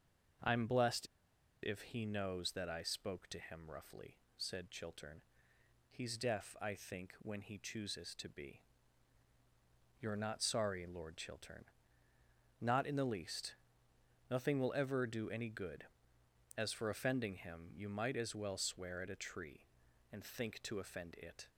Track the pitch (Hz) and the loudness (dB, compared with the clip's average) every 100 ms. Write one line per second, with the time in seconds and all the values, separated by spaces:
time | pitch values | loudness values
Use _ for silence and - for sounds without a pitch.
0 | _ _ _ - 117 120 113 123 120 - | _ _ _ 0 4 6 8 8 8 4
1 | - _ _ _ _ _ - 101 - 120 | -4 _ _ _ _ _ 0 0 -2 -2
2 | 107 104 95 92 87 - 87 82 85 - | 0 2 2 2 0 0 0 0 -2 0
3 | 104 92 - 87 - 82 80 71 - - | -2 -2 -6 -8 -8 -10 -8 -8 -8 -10
4 | - - _ - - 95 90 - 85 - | -12 -16 _ -6 -4 -2 -4 -6 -6 -6
5 | 73 78 - - - - - - _ - | -10 -10 -16 -20 -20 -20 -20 -20 _ -4
6 | 123 113 123 104 - - 107 98 - 92 | -4 2 2 2 -2 -4 -2 -2 -4 -6
7 | 92 - - 104 98 101 - 113 101 - | -6 -8 -6 -6 -6 -6 -4 -4 -2 -4
8 | 87 - 90 - 69 - - - _ _ | -6 -6 -8 -6 -8 -10 -20 -20 _ _
9 | _ - - - - - _ - - - | _ -20 -20 -20 -20 -20 _ -20 -20 -4
10 | 113 104 107 110 - 120 104 92 87 90 | -2 2 0 2 4 6 4 2 -4 -4
11 | 80 85 - - - - - - _ - | -6 -6 -8 -8 -12 -14 -16 -20 _ -20
12 | - - - - - - 117 127 139 143 | -20 -20 -20 -20 -20 -2 4 6 6 2
13 | 131 101 78 - - - - _ - - | 2 2 -2 -4 -6 -10 -20 _ -20 -20
14 | - - - 127 151 143 127 139 135 135 | -20 -20 -2 2 4 4 4 4 2 2
15 | 123 113 110 113 117 110 90 71 - - | 2 0 0 0 -2 -2 -4 -4 -12 -20
16 | - - - _ - - 107 - 110 101 | -20 -20 -20 _ -8 0 0 2 2 4
17 | 131 131 110 92 90 85 85 85 101 101 | 4 4 2 -2 -8 -8 -10 -6 -2 0
18 | 120 117 113 107 101 95 - - 90 90 | 2 2 0 0 0 2 0 -2 -4 -2
19 | 92 95 - 98 78 - - - - - | -4 -4 -6 -6 -8 -10 -20 -20 -20 -20
20 | - 107 - - 113 - - 104 95 92 | -10 -10 -8 -2 -2 -2 -2 -2 -2 -6
21 | 85 - 85 - - | -6 -8 -12 -12 -14